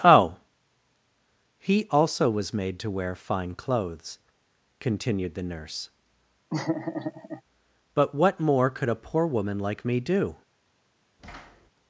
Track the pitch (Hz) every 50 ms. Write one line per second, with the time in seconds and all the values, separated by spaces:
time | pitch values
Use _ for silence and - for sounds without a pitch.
0 | - 180 160 120 95 80 85 - _ _ _ _ _ _ _ _ _ _ _ _
1 | _ _ _ _ _ _ _ _ _ _ _ _ - - 196 214 208 - - 147
2 | 160 156 - - 160 123 110 104 101 - - 107 95 95 90 90 - 110 95 95
3 | 92 92 92 - - - 107 95 90 87 90 - - - 127 117 98 87 82 80
4 | - - - _ _ _ _ _ _ _ _ _ _ _ _ _ - 123 107 98
5 | - 123 107 98 92 90 80 98 90 87 87 80 76 78 - - - - _ _
6 | _ _ _ _ _ _ _ _ _ _ - - - - 330 311 - 320 - -
7 | - 311 - - - - 311 - _ _ _ _ _ _ _ _ _ _ _ 147
8 | 143 - - 139 170 196 - - 160 156 139 131 127 135 131 - 139 117 113 -
9 | - - - 160 165 165 135 110 98 101 101 101 98 101 104 - - 123 123 123
10 | 123 156 185 202 156 90 80 - _ _ _ _ _ _ _ _ _ _ _ _
11 | _ _ _ _ - - - - - - - _ _ _ _ _ _